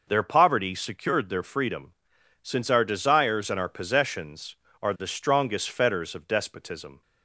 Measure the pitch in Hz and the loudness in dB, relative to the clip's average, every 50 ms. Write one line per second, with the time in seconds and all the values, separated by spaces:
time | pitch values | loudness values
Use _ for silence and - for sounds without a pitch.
0 | _ _ 104 107 104 - - 151 175 175 139 107 95 95 92 - - - 92 - | _ _ 0 0 0 4 6 6 6 6 6 0 -2 -4 -6 -6 -8 -10 -10 -6
1 | - 131 143 156 113 92 98 92 90 - - 139 135 113 87 76 67 - _ _ | -4 0 0 0 -2 -2 -4 -4 -4 -4 -4 -4 -2 -2 -4 -8 -10 -16 _ _
2 | _ _ _ _ _ _ _ _ _ - - 131 117 - 127 120 113 101 107 92 | _ _ _ _ _ _ _ _ _ -4 -4 -4 0 4 4 4 4 2 -2 -2
3 | - 139 147 156 143 117 110 107 101 - 104 95 90 90 _ - 92 87 120 143 | 2 4 4 4 4 2 0 -2 -2 -4 -2 -2 -2 -4 _ -10 -6 0 0 0
4 | 139 - - 101 80 73 73 73 - - - _ _ _ _ _ - 104 101 87 | 0 0 -4 -8 -10 -12 -14 -16 -16 -18 -18 _ _ _ _ _ -4 -4 -4 -4
5 | 98 90 - - - 147 139 143 139 120 104 98 - - - - 127 123 101 87 | -6 -8 -8 -4 0 2 2 2 2 0 -2 -4 -4 -6 0 2 2 2 2 0
6 | 82 - - 87 76 - 107 104 - - - - - - 87 78 - 71 67 69 | -4 -6 -10 -14 -4 -2 -2 -2 -2 -4 -14 -18 -12 -12 -12 -12 -12 -18 -18 -20
7 | _ _ _ _ | _ _ _ _